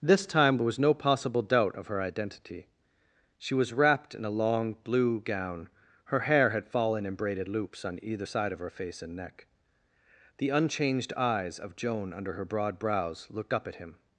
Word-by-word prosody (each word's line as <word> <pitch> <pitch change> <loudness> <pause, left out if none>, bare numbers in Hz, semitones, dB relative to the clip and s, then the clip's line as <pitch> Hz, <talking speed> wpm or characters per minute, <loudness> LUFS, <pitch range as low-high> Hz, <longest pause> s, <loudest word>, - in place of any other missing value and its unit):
This 195 +5 +6
time 150 -8 +6
there 115 - +1
was 115 +1 -1
no 150 +2 +6
possible 135 -4 +1
doubt 120 +2 +3
of - - -10
her 100 -3 -3
identity. 100 +2 -7 0.7
She - - -5
was 130 -3 +2
wrapped 150 +2 +4
in 110 - -8
a 105 0 -3
long, 110 0 0
blue 120 -1 +2
gown, 95 -6 -5 0.4
her - - 0
hair 145 -4 +6
had 105 -1 -3
fallen 110 -2 0
in 95 - -5
braided 95 -1 -3
loops 105 -1 -5
on 90 -3 -6
either 110 -2 -6
side 100 0 -2
of 90 - -11
her 90 - -7
face 90 - -9
and 85 +1 -10
neck. 90 -1 -12 0.9
The 140 - 0
unchanged 145 -4 +1
eyes 110 -9 0
of - - -12
Joan 105 -6 -4
under 95 -1 -7
her 100 -1 -7
broad 105 -2 -3
brows 95 -7 -2
looked 110 +1 -8
up - - -1
at - - -9
him. - - -16
110 Hz, 195 wpm, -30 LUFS, 100-130 Hz, 0.9 s, This